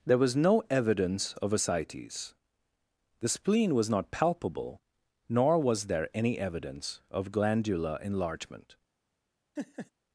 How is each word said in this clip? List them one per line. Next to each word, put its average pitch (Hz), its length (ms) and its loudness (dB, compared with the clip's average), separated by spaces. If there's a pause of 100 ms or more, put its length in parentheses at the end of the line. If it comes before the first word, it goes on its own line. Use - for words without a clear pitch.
There 127 140 6
was 127 180 2
no 185 340 4
evidence 104 640 2 (100)
of 101 100 0
ascites. 80 800 -4 (840)
The 117 100 -2
spleen 208 460 2
was 110 140 4
not 101 240 0
palpable, 107 680 -2 (480)
nor 135 320 4
was 113 280 0
there 80 260 -2
any 113 260 -2
evidence 80 640 -8 (100)
of 98 200 -4
glandular 104 680 0
enlargement. 85 760 -6 (1400)